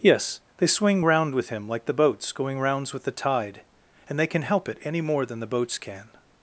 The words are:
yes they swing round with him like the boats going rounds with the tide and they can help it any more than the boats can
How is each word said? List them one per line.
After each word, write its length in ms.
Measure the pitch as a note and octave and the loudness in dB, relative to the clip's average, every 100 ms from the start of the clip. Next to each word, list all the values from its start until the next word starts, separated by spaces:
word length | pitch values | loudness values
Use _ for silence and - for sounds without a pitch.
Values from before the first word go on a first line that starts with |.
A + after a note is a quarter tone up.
yes 380 | G3 A#2 - - _ - | 6 4 2 -10 _ -2
they 100 | F3 | 0
swing 380 | - G#3 G3 | 2 2 4
round 320 | E3 D#3+ D#3 | 4 4 2
with 140 | C3 A#2+ | 0 -2
him 180 | A2 G#2 | -8 -4
like 180 | A#2 | -4
the 80 | - | -2
boats 380 | C3+ D3+ G#2+ - | 4 4 2 -8
going 300 | - C3+ C3+ | -6 -4 -2
rounds 320 | C3+ C#3 C3+ | -2 -2 -4
with 100 | C3+ | -6
the 80 | - | -8
tide 520 | - C#3 C3 G#2 G2+ _ _ _ _ - | -4 -2 -2 -4 -12 _ _ _ _ -8
and 80 | D3 | -4
they 100 | D#3+ | -2
can 160 | E3+ | -2
help 260 | B2 G3 - | 0 0 0
it 100 | A2 | -8
any 180 | D3+ E3 | -4 -4
more 240 | D#3 D3 | 0 0
than 160 | B2 A2+ | -2 -6
the 60 | A2 | -2
boats 300 | A#2+ A#2+ - | -2 -2 -4
can 340 | - G2 G#2+ - _ _ | -10 -14 -18 -20 _ _